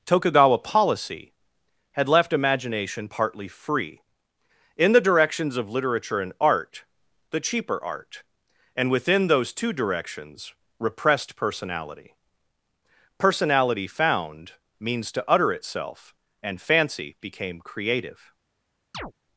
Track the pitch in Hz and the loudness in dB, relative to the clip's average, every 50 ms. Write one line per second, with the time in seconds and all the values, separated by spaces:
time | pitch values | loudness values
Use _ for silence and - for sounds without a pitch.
0 | _ - 175 180 - 180 139 147 139 135 123 117 - - - 214 214 165 110 - | _ 2 2 2 2 4 6 8 8 8 6 2 0 0 2 2 4 4 0 -2
1 | - - - 80 - _ _ _ _ _ _ _ _ _ _ _ _ _ _ 143 | -4 -10 -12 -14 -14 _ _ _ _ _ _ _ _ _ _ _ _ _ _ -4
2 | 139 131 156 170 165 - 165 143 139 139 135 127 123 123 113 107 101 92 - 117 | 0 4 4 4 4 2 -2 0 2 0 0 0 -2 -6 -4 -4 -6 -6 -8 -10
3 | 107 107 - - 113 107 - 107 101 92 - - - - 151 135 92 76 76 _ | -10 -10 -2 -2 -2 -2 -2 -10 -14 -14 -14 -14 -6 -4 -2 -2 -2 -6 -12 _
4 | _ _ _ _ _ _ _ _ _ _ _ _ _ _ _ - 165 196 226 247 | _ _ _ _ _ _ _ _ _ _ _ _ _ _ _ 2 2 6 6 6
5 | 185 196 180 160 156 151 - - 165 147 120 127 113 98 110 131 131 131 120 110 | 6 6 6 6 6 4 2 -4 -4 -2 -2 -4 -4 -2 -4 -2 -2 0 -2 -2
6 | - - 113 101 95 92 - _ 147 156 120 85 - _ - - - _ _ _ | -2 -2 -4 -4 -4 -4 -2 _ 4 4 4 2 0 _ -16 -20 -20 _ _ _
7 | _ _ _ _ _ _ - 160 143 - 240 233 - - 101 - - 87 78 - | _ _ _ _ _ _ -8 -6 -4 -4 -6 -6 -4 -4 -6 -4 -4 -8 -8 -8
8 | - _ - - _ _ _ _ _ _ _ _ _ _ _ 127 127 127 131 127 | -12 _ -20 -20 _ _ _ _ _ _ _ _ _ _ _ -4 0 0 0 0
9 | 127 170 185 196 190 170 156 131 120 - - - 226 240 196 139 117 98 90 85 | 2 2 2 2 4 4 2 2 2 -2 -6 -6 -4 -4 -2 -2 -2 -2 -2 -4
10 | 82 - - - 76 76 73 - - - _ _ _ _ _ _ 113 110 - - | -6 -10 -12 -14 -14 -16 -18 -18 -18 -18 _ _ _ _ _ _ -4 -4 -4 0
11 | - 156 147 - - - - - - 107 - - 101 92 87 82 78 76 73 73 | 2 2 2 2 -2 -12 -8 -4 -4 -4 -4 -4 -8 -6 -6 -8 -8 -10 -14 -16
12 | - - _ _ _ _ _ _ _ _ _ _ _ _ _ _ _ _ _ _ | -18 -20 _ _ _ _ _ _ _ _ _ _ _ _ _ _ _ _ _ _
13 | _ _ _ _ - 190 180 - 185 151 143 135 131 123 117 101 95 95 - - | _ _ _ _ 2 2 4 2 0 2 4 4 4 2 0 -2 -4 -8 -2 0
14 | 156 160 135 95 82 78 78 78 82 - - _ _ _ _ _ 107 113 123 120 | 0 0 0 0 -2 -6 -12 -16 -18 -20 -20 _ _ _ _ _ -6 -4 -4 -4
15 | 107 - - 131 - - 160 185 165 117 90 78 - - - 92 71 76 - - | -6 -6 -6 -8 0 2 2 2 4 0 -2 -4 -8 -10 -8 -8 -8 -8 -12 -16
16 | - - _ _ _ _ _ _ - 101 95 90 - - 156 165 156 139 - - | -20 -20 _ _ _ _ _ _ -10 -10 -10 -8 -2 2 2 2 2 0 -4 -10
17 | 80 71 - _ - 95 - - 104 92 87 82 - - - 110 101 110 123 127 | -12 -12 -14 _ -16 -16 -10 -8 -8 -8 -8 -12 -16 -14 -12 -6 -4 -2 -2 -2
18 | 95 73 - _ - - _ _ _ _ _ _ _ _ _ _ _ _ - - | -4 -8 -14 _ -20 -20 _ _ _ _ _ _ _ _ _ _ _ _ -14 -12
19 | - 160 _ _ _ _ _ | -12 -12 _ _ _ _ _